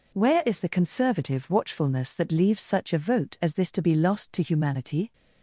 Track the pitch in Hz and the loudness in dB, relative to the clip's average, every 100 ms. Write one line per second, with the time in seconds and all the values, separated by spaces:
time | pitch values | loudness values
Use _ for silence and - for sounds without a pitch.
0 | _ 190 233 330 339 190 170 - 175 - | _ 0 2 2 0 -2 -2 0 0 2
1 | 254 202 139 135 - 196 - - 143 131 | 0 0 -2 -4 0 0 0 -2 0 0
2 | 127 - 165 160 190 214 - 190 - 165 | -2 -2 0 2 2 2 0 -2 0 -2
3 | 160 247 139 - 170 170 180 - 165 156 | 0 0 -2 -2 -2 0 -2 0 2 4
4 | 175 208 - - 165 156 147 131 - 147 | 2 0 -4 -4 0 0 0 -2 -4 -4
5 | 220 _ _ _ | -4 _ _ _